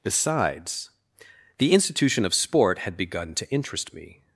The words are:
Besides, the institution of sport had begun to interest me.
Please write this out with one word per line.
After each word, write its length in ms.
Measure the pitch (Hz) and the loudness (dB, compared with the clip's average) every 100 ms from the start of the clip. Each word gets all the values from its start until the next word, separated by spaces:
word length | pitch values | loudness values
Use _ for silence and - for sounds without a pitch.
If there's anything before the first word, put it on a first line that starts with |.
Besides, 840 | 107 - 156 156 87 71 85 - - _ _ _ - - _ - | -2 0 0 2 0 -2 -10 -12 -12 _ _ _ -20 -20 _ -2
the 140 | 143 | 4
institution 520 | 190 - 156 135 - | 4 4 2 2 2
of 80 | 95 | 0
sport 460 | - - 160 101 92 | 0 2 4 4 2
had 180 | 104 87 | -4 -6
begun 380 | 90 87 82 | -6 -6 -6
to 140 | 80 - | -8 -4
interest 420 | 139 135 98 - | -4 -4 -8 -10
me. 300 | 80 82 - _ | -14 -18 -20 _